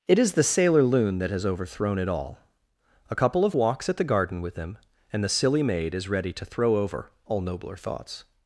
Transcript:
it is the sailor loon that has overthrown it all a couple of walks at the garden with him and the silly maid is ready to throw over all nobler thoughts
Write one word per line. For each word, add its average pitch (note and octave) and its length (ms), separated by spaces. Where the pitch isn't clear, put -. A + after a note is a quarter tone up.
it F#3 120
is A#3 140
the D#3 100
sailor E3+ 400
loon A#2 360
that F#2 100
has F#2+ 160
overthrown F#2+ 540
it F#2 100
all C#2 280
a A#2 60
couple F3+ 300
of G3 100
walks B2+ 360
at F#3 80
the F#3 80
garden F#2+ 360
with F2 160
him E2 220
and G#2+ 120
the G2 60
silly C#3+ 340
maid F2 320
is F#2 140
ready F#2+ 240
to - 120
throw A#2 320
over G2+ 340
all G#2 160
nobler F2+ 360
thoughts - 480